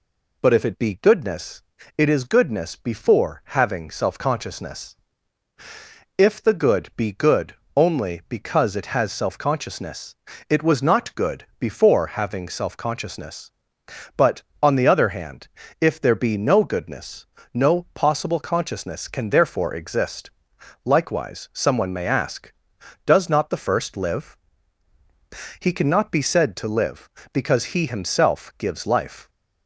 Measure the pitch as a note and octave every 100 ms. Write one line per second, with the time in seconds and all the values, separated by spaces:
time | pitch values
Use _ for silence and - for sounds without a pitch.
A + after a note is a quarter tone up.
0 | _ _ _ _ C3 A2+ A#2+ F#2+ A2+ F#2+
1 | F#3+ G#3+ G2+ E2+ - - _ _ - -
2 | D3+ D3 B2 A3+ F3 G#2 E2 - B2 A2
3 | - F3 F2 D2 - C#3+ A#2+ F#2 D#2 -
4 | G#2 - C3+ A#2 G2 - E2 C2+ - _
5 | _ _ _ _ _ _ - - - -
6 | _ - G3+ - - F3+ C#3 G2 - -
7 | A2+ G2 D3+ A2+ D#2+ - _ - E3+ D#3
8 | G2 F2 _ A2+ - E3 A#2 G2 - C3
9 | G#2+ - G2+ - C#3 D#3 - - E2+ -
10 | - _ - - - D3+ D#3 C#3 C#3 A3+
11 | - - F2 C#2+ - _ A#2 - G#3+ A#2
12 | D#2+ - G2+ G2 F2 - F#2+ - A#2 A#2
13 | G2 - D2+ - - _ _ _ - -
14 | - - C3 - _ _ D3 C3+ B2+ F3
15 | A2 F#2 D#2 C2+ - _ - _ D#3+ -
16 | C3 G#2+ A#2 G#2 A2 G3+ F3 F#2 E2 D2
17 | - - _ _ _ B2 C3+ F3 E3+ -
18 | D3+ D3+ E3 E3 - E3+ - G#2 - D#2
19 | - - A2 C#3 E3+ - E2+ F2 D#2+ A#2
20 | F#2+ - - _ _ _ - _ B2 D3
21 | - F#2 G#1+ - - - D3 B2+ F#2+ F2+
22 | F2+ B2+ D2+ - - _ _ _ - -
23 | - E3+ E3 D3+ D3+ D#3+ - G2+ - G2+
24 | F2+ F2+ - _ _ _ _ _ _ _
25 | _ _ _ - - - F#3 F3 C#3+ F3+
26 | G#3+ D#3+ - F3 C#3+ F2+ A2 A2 E2+ -
27 | - - - C#3 C3 B2+ - F3+ D#3+ A2+
28 | F2+ - C#3+ D2 - _ G2+ E2+ - A2+
29 | - - - _ _ _